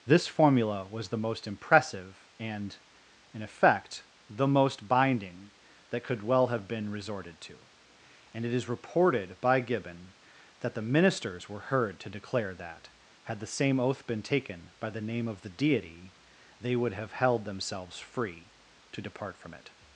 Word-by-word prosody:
This 160 +8 +7
formula 115 - +4
was 110 -2 -8
the 115 - -3
most 110 +1 -4
impressive 105 - +2
and, 105 -3 -7 0.6
in 110 - -9
effect, 105 -2 +3 0.2
the 125 +6 0
most 135 -6 +3
binding 105 -7 +2 0.4
that 120 0 -4
could 120 -6 -4
well 130 +3 +4
have 115 -5 -4
been 110 -3 -5
resorted 100 -5 -9
to, - - -15 0.7
and 115 - -7
it 120 - -3
is 125 -1 -1
reported 120 - +1
by 130 +1 +5
Gibbon 95 -7 -6 0.5
that - - -4
the 115 - -6
ministers 115 - +2
were 105 0 -12
heard 120 -7 0
to - - -11
declare 105 -1 -4
that 85 -2 -14 0.4
had 115 -2 -7
the 110 - -9
same 135 -2 +2
oath 130 +2 -1
been 115 -3 -4
taken 100 - -3
by 110 - -5
the 110 +1 -8
name 115 +2 -4
of 105 -5 -8
the 105 - -12
Deity 95 - -1 0.5
they 125 +3 -1
would 120 -3 0
have 105 0 -8
held 120 -4 +2
themselves 95 -2 -7
free 95 -10 -7 0.5
to - - -9
depart - - -10
from - - -17
it. - - -18
110 Hz, 165 wpm, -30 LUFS, 100-125 Hz, 0.7 s, This